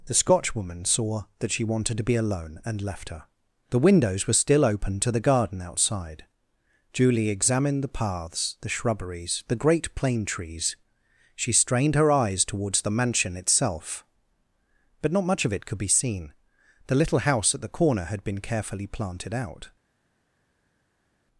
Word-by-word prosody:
The - - -6
Scotchwoman 95 - +2
saw 110 +2 +1 0.2
that - - -4
she 115 - 0
wanted 110 0 -2
to 120 - -3
be 125 - +1
alone 95 -8 -4
and 110 -3 -6
left 100 -5 -9
her. - - -15 0.4
The 120 - +1
windows 145 - +4
were 115 - -1
still 145 +5 +5
open 100 -3 -2
to 120 - +2
the 120 - 0
garden 115 -7 +1
outside. 85 -2 -1 0.7
Julie 120 -4 +2
examined 130 +7 +1
the 140 - -8
paths, 90 -6 -4
the - - -9
shrubberies, 90 -6 -4
the 125 - -1
great 155 +6 +1
plane 120 -6 -2
trees; 80 -4 -4 0.6
she - - -3
strained 140 +5 +4
her 150 0 +5
eyes 110 -10 +3
towards 100 0 -1
the 105 - -4
mansion 115 -5 0
itself. 90 - +1 1.0
But 155 - 0
not 200 +2 +1
much 190 +2 0
of - - -1
it 95 - -6
could 110 - -8
be 95 -3 +5
seen. 95 - -5 0.5
The 130 - +1
little 155 0 +2
house 135 -6 +3
at 140 - -10
the - - -11
corner 145 - +1
had 100 +2 -8
been 100 -2 -6
carefully 100 -2 -6
planted 95 -6 -9
out. - - -8
110 Hz, 165 wpm, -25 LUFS, 95-130 Hz, 1.0 s, still